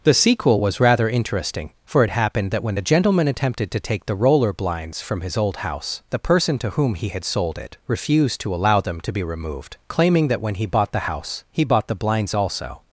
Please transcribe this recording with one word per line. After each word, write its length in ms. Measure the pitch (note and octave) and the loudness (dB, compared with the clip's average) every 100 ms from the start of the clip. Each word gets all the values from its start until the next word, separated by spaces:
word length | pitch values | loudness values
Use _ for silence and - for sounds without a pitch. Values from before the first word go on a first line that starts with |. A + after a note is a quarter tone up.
The 120 | D#3 | 4
sequel 460 | C3+ A3+ B3 C#3 G#2+ | 4 4 4 4 4
was 200 | G#2 - | 2 4
rather 300 | B2 A#2 A2 | 4 6 2
interesting, 640 | A#2+ A2 G2 - - D2+ _ | 0 -2 -4 -4 -8 -10 _
for 220 | _ D3 A2 | _ 2 2
it 40 | |
happened 420 | A#2 A2 - G2 | 2 0 0 -2
that 120 | G#2 | -2
when 120 | G2+ | -2
the 140 | G2+ F#2 | -4 2
gentleman 380 | D#3+ G3+ F#3 D3 | 4 4 2 2
attempted 460 | B2+ C3+ A#2 G2+ | 0 -2 -2 -4
to 80 | G#2 | -4
take 260 | - G#2+ - | -4 -6 -4
the 80 | |
roller 380 | G2 B2+ D3 A2+ | 2 4 4 2
blinds 500 | F#2 F#2 E2+ D#2+ - | 0 -4 -4 -8 -12
from 200 | - G2 | -6 -6
his 140 | F2+ A2 | -4 -2
old 220 | G#2 - | -2 -2
house, 460 | E2+ C#2+ - - _ | -6 -6 -8 -10 _
the 80 | - | -6
person 400 | - F3 - C3+ | 2 2 2 -2
to 100 | A2+ | -2
whom 240 | - C#3 | 0 0
he 140 | F2 G2 | -2 -4
had 160 | F#2+ | -6
sold 340 | - A2 E2+ - | -4 -2 -2 -4
it 200 | - - - | -14 -14 -6
refused 520 | A#2 - D3+ C#3 - | -6 0 2 2 -2
to 120 | G#2+ | -4
allow 260 | F2 G2+ G#2 | 0 4 4
them 200 | F#2+ E2+ | 2 -6
to 120 | - | -4
be 120 | G2 | -4
removed; 520 | E2+ D#2+ D#2+ C#2 - - _ | -4 -6 -6 -8 -12 -20 _
claiming 400 | - F3 E3+ D3+ | 2 4 4 2
that 140 | A#2 | 0
when 120 | A2 | -2
he 140 | F#2+ G#2+ | -4 0
bought 240 | A2 G#2 | 0 0
the 180 | G2+ - | -2 -4
house, 380 | D#2 - - _ | -6 -8 -14 _
he 140 | - | -4
bought 240 | C#3+ A#2 - | 2 2 0
the 80 | G2+ | -2
blinds 380 | G#2+ A2 G2+ | 0 0 0
also. 480 | G#2 G2 - B1+ - _ | -2 -2 -4 -10 -12 _